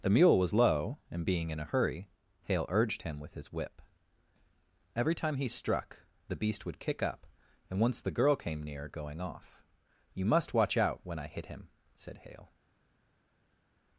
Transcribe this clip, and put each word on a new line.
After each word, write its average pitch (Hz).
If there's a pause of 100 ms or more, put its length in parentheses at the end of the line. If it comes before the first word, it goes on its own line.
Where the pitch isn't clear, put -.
The 98
mule 131
was 90
low 101 (120)
and, 85
being 85
in 78
a 76
hurry, 95 (340)
Hale 87
urged 110
him 76
with 73
his -
whip. 80 (1120)
Every 131
time 156
he 131
struck, - (240)
the 90
beast 107
would 85
kick -
up - (420)
and 92
once 120
the 92
girl 135
came 78
near 73
going 76
off. - (500)
"You 92
must 147
watch 110
out, 95
when 87
I 76
hit 80
him," 73 (260)
said -
Hale. - (1500)